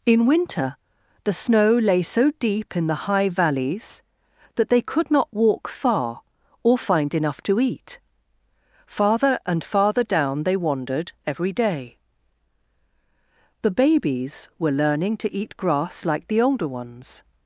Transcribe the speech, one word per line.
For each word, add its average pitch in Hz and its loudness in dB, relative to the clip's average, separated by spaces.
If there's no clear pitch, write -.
In 233 4
winter 254 0
the 202 -2
snow 220 4
lay 196 2
so 247 2
deep 214 -2
in 165 0
the 156 -4
high 196 0
valleys 160 -2
that 220 0
they 247 4
could - -2
not 294 2
walk 214 0
far 139 -2
or 240 4
find 156 0
enough 156 -2
to 196 2
eat. - -4
Farther 226 0
and 165 -2
farther 208 0
down 151 -2
they 185 0
wandered 139 -4
every 175 -4
day. 175 -4
The 214 0
babies 175 0
were 160 0
learning 151 0
to - -4
eat - -8
grass 165 -2
like 156 -2
the 220 0
older 247 0
ones. 123 -12